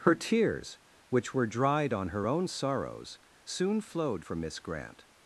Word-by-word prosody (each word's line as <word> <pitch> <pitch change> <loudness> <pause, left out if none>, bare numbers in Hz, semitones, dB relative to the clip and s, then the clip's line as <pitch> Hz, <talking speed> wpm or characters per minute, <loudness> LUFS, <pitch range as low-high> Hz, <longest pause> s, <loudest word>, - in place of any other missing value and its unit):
Her 170 -2 +8
tears, 225 +3 +1 0.3
which 125 -1 +2
were 130 -2 +3
dried 135 +5 +3
on 95 -5 -1
her 105 +1 -2
own 170 +8 +2
sorrows 135 -3 -3 0.3
soon 200 +4 0
flowed 160 - -3
for 80 - -8
Miss 80 -2 -5
Grant. - - -9
140 Hz, 160 wpm, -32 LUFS, 110-170 Hz, 0.3 s, Her